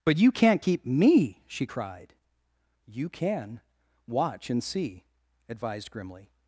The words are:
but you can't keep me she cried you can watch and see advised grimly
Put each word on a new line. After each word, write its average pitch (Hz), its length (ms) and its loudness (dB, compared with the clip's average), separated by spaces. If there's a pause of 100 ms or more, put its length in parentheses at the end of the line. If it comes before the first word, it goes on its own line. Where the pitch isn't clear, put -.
but 156 140 2
you 233 140 6
can't 226 320 4
keep - 260 -2
me 156 600 4
she - 200 -8
cried 95 500 -12 (720)
you 127 240 -10
can 135 520 -8 (460)
watch 123 420 -4
and 120 120 0
see 113 440 -8 (420)
advised 107 440 -10
grimly 95 420 -16 (140)